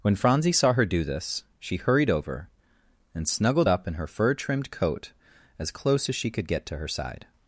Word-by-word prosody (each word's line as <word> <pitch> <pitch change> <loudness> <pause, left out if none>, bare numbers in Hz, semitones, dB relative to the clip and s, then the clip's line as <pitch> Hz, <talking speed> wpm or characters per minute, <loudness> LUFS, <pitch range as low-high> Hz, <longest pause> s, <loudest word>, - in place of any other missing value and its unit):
When 105 -1 +3
Phronsie 130 - +4
saw 165 -7 +6
her 125 -1 +4
do 90 -4 -1
this, 70 -2 -5 0.2
she - - -5
hurried 130 +10 +3
over, 75 - -2 0.6
and 80 -2 -6
snuggled 130 +11 +4
up 90 0 +2
in 85 - -5
her 80 -1 -6
fur 115 +5 +1
trimmed 140 -1 -4
coat - - -3 0.5
as 80 +1 -4
close 140 0 +1
as 130 - -2
she 120 -3 -2
could 110 -6 -5
get - - -3
to - - -7
her - - -8
side. - - -6
115 Hz, 210 wpm, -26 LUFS, 90-135 Hz, 0.6 s, saw